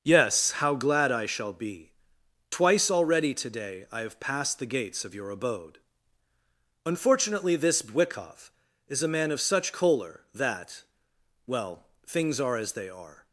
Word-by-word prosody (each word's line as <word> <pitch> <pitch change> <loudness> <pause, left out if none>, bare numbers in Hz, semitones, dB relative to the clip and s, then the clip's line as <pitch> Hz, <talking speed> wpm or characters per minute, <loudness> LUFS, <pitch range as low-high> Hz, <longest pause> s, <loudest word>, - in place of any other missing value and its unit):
Yes, 165 +3 +6
how 145 0 +1
glad 140 +1 +2
I 115 -4 -1
shall 105 -1 -4
be! 90 -5 -11 0.6
Twice 185 +4 +5
already 165 -6 +2
today 105 -5 -7
I 115 - -6
have 110 0 -10
passed 140 +1 -2
the 130 - -7
gates 130 +1 -4
of 95 - -14
your 100 -1 -11
abode. 100 - -7 1.1
Unfortunately, 205 -1 +2
this 165 0 +3
Bwikov 125 - -3 0.4
is 140 +3 -1
a - - +2
man 155 -1 0
of 150 - -3
such 190 -2 +1
choler 175 -1 +1
that - - -4 0.6
Well, - - -6 0.2
things 160 -4 -1
are 125 -3 0
as 110 -3 -4
they 95 - -9
are. 90 -5 -18
140 Hz, 150 wpm, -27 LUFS, 105-165 Hz, 1.1 s, Yes